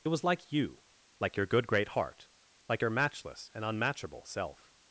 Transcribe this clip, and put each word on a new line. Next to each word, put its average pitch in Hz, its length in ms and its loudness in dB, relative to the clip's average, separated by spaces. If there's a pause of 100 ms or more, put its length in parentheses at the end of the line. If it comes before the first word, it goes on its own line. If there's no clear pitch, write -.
It 160 60 0
was 160 160 0
like 175 300 0
you; 117 260 0 (400)
like 98 160 0
your 101 100 2
good 117 220 4
great 104 220 2
heart, - 400 -4 (400)
like 117 140 0
your 117 100 2
matchless - 640 -4
and 107 100 -4
unmatchable 110 600 -4
self. - 500 -8 (160)